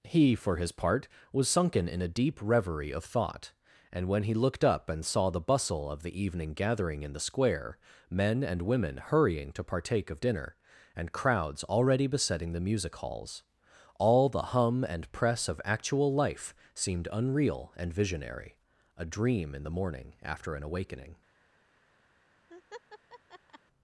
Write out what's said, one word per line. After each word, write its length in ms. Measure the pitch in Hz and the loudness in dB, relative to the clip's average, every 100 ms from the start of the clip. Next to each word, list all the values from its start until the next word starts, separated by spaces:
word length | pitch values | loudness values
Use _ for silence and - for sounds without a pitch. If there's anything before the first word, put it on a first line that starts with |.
He, 320 | - 165 143 | 4 6 8
for 220 | 110 - 85 | 6 2 0
his 140 | 87 | -2
part, 360 | - 87 120 - - - | 0 2 2 -2 -20 -4
was 180 | 135 127 | 0 4
sunken 380 | 180 180 107 87 | 4 4 2 0
in 140 | 90 | -2
a 60 | 87 | -2
deep 320 | 98 139 - | 2 0 0
reverie 520 | 104 117 90 76 73 | 2 2 2 -4 -4
of 120 | 67 | -6
thought; 480 | - 123 98 - - _ _ - _ | -2 -2 -2 -6 -18 _ _ -20 _
and 160 | 90 92 | -4 0
when 160 | 101 | 2
he 100 | 104 | 2
looked 300 | 110 131 - | 2 2 4
up 260 | 139 82 - | 4 4 -2
and 160 | 80 | -4
saw 240 | - 110 95 | -2 2 2
the 120 | 87 | 0
bustle 500 | 80 135 - 82 71 | 2 2 2 -4 -4
of 100 | 73 | -6
the 180 | 85 92 | -8 -4
evening 340 | 101 85 78 | -4 -2 -6
gathering 500 | 76 101 117 87 73 | -2 -2 0 -2 -4
in 100 | 73 | -8
the 60 | 71 | -6
square, 580 | - - 127 - 58 - - - _ | -6 0 2 0 -6 -14 -20 -20 _
men 340 | 90 104 120 | 0 2 2
and 200 | 135 90 | 0 -2
women 340 | 90 123 82 65 | 0 0 0 -4
hurrying 540 | - 151 131 78 69 | 0 4 4 2 -6
to 100 | - | -8
partake 460 | - 90 - 113 - | -4 -4 0 -2 -2
of 120 | 78 | -2
dinner, 360 | 123 95 64 - _ - - - | -2 -2 -6 -14 _ -20 -16 -8
and 160 | 87 | -8
crowds 520 | - 135 113 78 73 | 0 2 2 0 -6
already 440 | - 104 127 131 135 | -2 2 4 4 2
besetting 460 | 139 - 87 82 | 0 0 -2 -2
the 60 | 85 | -2
music 360 | 92 110 90 - | 0 0 -2 -6
halls, 480 | - 55 - - _ _ _ - - - | -8 -8 -10 -14 _ _ _ -20 -20 0
all 320 | 101 123 135 | 6 6 6
the 240 | 85 - | 2 0
hum 320 | 123 117 123 131 | 2 4 2 -2
and 260 | 85 78 | -4 -8
press 360 | - 117 117 - | 0 0 0 -2
of 120 | 78 98 | -4 -2
actual 480 | 110 - 139 143 | -2 0 2 2
life 420 | 139 131 131 - - - | 2 0 -2 -12 -16 -18
seemed 340 | - - 87 85 | -6 -2 -2 -2
unreal 640 | 104 127 139 131 67 - - | 0 0 2 2 0 -8 -6
and 180 | 87 | -4
visionary, 640 | 85 104 82 62 64 - _ _ _ _ - | 0 0 0 -6 -10 -14 _ _ _ _ -10
a 80 | |
dream 500 | 85 92 120 117 78 | -8 0 2 2 -2
in 100 | 69 | -6
the 60 | 73 | -6
morning 460 | 85 95 67 58 - | -2 -4 -6 -12 -14
after 340 | - 78 - 71 | -10 -8 -6 -8
an 80 | |
awakening. 520 | 73 92 95 65 67 - _ _ _ _ _ _ _ _ _ _ _ _ _ 349 _ 466 _ 415 _ 480 _ 359 _ 302 _ _ | -4 -6 -6 -10 -14 -20 _ _ _ _ _ _ _ _ _ _ _ _ _ -20 _ -18 _ -20 _ -20 _ -20 _ -20 _ _